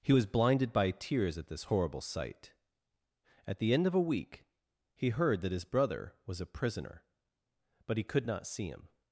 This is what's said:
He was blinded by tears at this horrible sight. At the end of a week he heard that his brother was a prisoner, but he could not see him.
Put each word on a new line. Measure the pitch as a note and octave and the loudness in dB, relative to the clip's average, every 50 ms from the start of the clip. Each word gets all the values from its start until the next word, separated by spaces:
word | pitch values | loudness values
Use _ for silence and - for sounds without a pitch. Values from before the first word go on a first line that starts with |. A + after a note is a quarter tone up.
He | - - | 4 4
was | C3+ C3 A2 | 4 4 4
blinded | G2+ - A#2 A2+ B2 C3+ C3 C3 A#2 | 2 2 2 4 4 4 4 2 2
by | - A2 G2 F#2 | 2 2 2 2
tears | F2+ - - - D3 B2+ G2+ F2 D#2 | 0 -2 -4 -2 0 2 2 0 0
at | E2+ D#2 | -4 -8
this | _ D#2+ - - | _ -12 -12 -2
horrible | - A2+ G2 F2+ D2+ C2+ C2+ | 0 2 2 2 0 -2 -6
sight. | - - - F2 C2+ A1+ - _ - - _ _ _ _ _ _ _ _ _ _ _ _ _ _ _ _ _ _ _ | -10 -6 -6 -6 -6 -6 -8 _ -20 -20 _ _ _ _ _ _ _ _ _ _ _ _ _ _ _ _ _ _ _
At | - G2+ _ | -10 -6 _
the | A2 A2 A#2+ | 2 2 2
end | D3+ F3+ | 4 2
of | F#3 F3 | 2 2
a | F#3+ | 2
week | F3 E3 C#3+ F2+ - _ - - _ _ _ _ _ _ _ _ _ _ _ | 2 2 0 -2 -4 _ -16 -20 _ _ _ _ _ _ _ _ _ _ _
he | _ - B2 | _ -2 -2
heard | A2 B2+ E3+ D3+ A2 F2 | 0 2 2 2 2 0
that | F2 F#2 | 0 -2
his | F2+ F2+ - | -2 -4 -4
brother | _ - B2+ C#3 A2 D#2+ G#1 G1+ - _ _ _ | _ 2 2 2 2 0 -6 -8 -12 _ _ _
was | - F#2 F2 | -10 -8 -8
a | F2 | -8
prisoner, | - - - C3 A#2 - - C#2+ - - - _ _ _ _ _ _ _ _ _ _ _ _ _ _ _ _ _ | -10 -6 -4 -4 -2 -2 -4 -10 -10 -14 -18 _ _ _ _ _ _ _ _ _ _ _ _ _ _ _ _ _
but | - A2+ | -4 -2
he | A2 G2+ | -2 -2
could | - - C#3+ A#2 | 0 -2 -2 0
not | A#2 G#2 F#2 - | 0 -6 -6 -6
see | - - - G#2+ | -10 -8 -8 -6
him. | D#2+ C#2 - E2+ - _ _ _ _ | -8 -8 -12 -16 -20 _ _ _ _